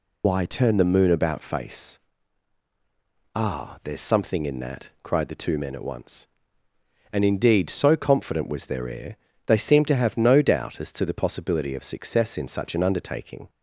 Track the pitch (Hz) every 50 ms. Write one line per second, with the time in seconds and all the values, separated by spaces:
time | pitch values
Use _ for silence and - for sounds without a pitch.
0 | _ _ _ _ - 98 92 95 90 - - - 131 117 107 98 90 90 90 95
1 | 95 90 87 76 82 80 76 - - - - 71 60 - - - - - - _
2 | _ _ _ _ _ _ _ _ _ _ _ _ _ _ _ _ _ _ _ _
3 | _ _ _ _ _ _ _ 107 110 104 80 69 58 - - - _ 76 73 -
4 | - - 113 104 98 - - 85 76 71 67 64 62 62 67 - - - _ _
5 | - - - 80 78 - 78 - - - 80 73 71 69 65 60 52 67 65 60
6 | - - - - - _ _ _ _ _ _ _ _ _ _ _ _ _ _ _
7 | _ _ - 104 101 101 101 98 110 120 113 101 82 - - - - 143 160 151
8 | - - 139 135 - - - 80 - - 73 71 - - - 64 62 60 60 57
9 | 58 80 107 _ _ _ _ _ _ - 113 110 - - 151 151 151 - 143 123
10 | 123 110 - 117 113 120 131 147 143 127 90 65 57 55 - - 71 - - -
11 | 95 82 82 - - 90 - - 85 - 87 80 69 69 67 65 - - - -
12 | - - - 117 113 - - - 69 67 - - - - - 85 90 95 98 87
13 | - - - 58 - - - - - - _ _